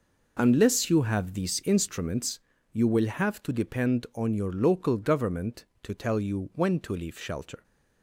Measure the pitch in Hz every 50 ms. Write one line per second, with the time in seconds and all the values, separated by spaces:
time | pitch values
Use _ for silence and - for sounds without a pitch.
0 | _ _ _ _ _ _ _ - 120 123 120 143 208 254 247 - - - 170 156
1 | 131 110 110 104 92 92 95 101 92 90 - - - 180 196 202 - - - -
2 | 87 82 87 120 - - - - _ _ _ _ _ _ _ 110 117 113 110 113
3 | 110 110 - - 190 208 208 - - - 131 113 107 - - 127 123 127 127 120
4 | - - _ 117 113 113 110 104 98 95 90 95 113 160 185 180 - 151 123 107
5 | 104 147 156 143 123 95 87 85 90 113 117 - - _ _ _ - - 98 -
6 | - 117 110 107 101 98 101 98 95 - _ 147 170 196 185 131 - - 101 87
7 | 85 82 - - - - 85 69 69 - - - _ _ _ _ _ _ _ _